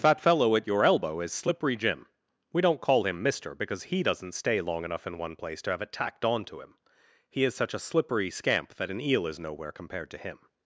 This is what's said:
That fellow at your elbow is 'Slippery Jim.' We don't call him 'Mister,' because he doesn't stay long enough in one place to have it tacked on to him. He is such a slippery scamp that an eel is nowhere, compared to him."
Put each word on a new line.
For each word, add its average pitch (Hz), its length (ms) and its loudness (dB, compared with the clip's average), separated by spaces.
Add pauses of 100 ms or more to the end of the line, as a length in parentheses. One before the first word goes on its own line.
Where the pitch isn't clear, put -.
That 156 180 6
fellow 139 360 6
at 110 100 2
your 101 180 4
elbow 90 380 4
is 85 100 -4
'Slippery - 440 -2
Jim.' 104 320 -2 (440)
We 170 100 0
don't 170 200 2
call 123 240 4
him 90 160 -2
'Mister,' 113 320 -2
because 95 300 -6
he 185 180 -2
doesn't 92 320 -2
stay 113 260 0
long 85 240 -2
enough 85 220 -6
in 87 140 -8
one 82 160 -6
place 80 260 -10
to 98 100 -4
have 90 100 -4
it - 100 -8
tacked - 340 -6
on 113 200 0
to 78 140 -14
him. 69 160 -18 (540)
He 135 140 0
is 127 120 0
such 117 200 -2
a 104 40 -6
slippery 110 520 -2
scamp 90 440 -2
that 92 140 -4
an 98 100 -6
eel 131 280 0
is 80 120 -6
nowhere, 78 320 -10
compared 85 380 -10
to - 80 -14
him." 85 220 -12 (260)